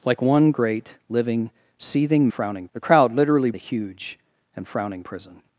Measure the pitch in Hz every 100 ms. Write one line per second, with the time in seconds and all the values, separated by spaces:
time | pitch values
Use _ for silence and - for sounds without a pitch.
0 | 127 123 127 147 156 139 113 110 - -
1 | _ 120 120 113 110 _ _ _ - 147
2 | 147 156 131 - 104 98 90 117 - 160
3 | 123 120 147 151 127 107 - 117 101 95
4 | - - _ _ _ - 92 - 101 92
5 | 90 92 90 87 _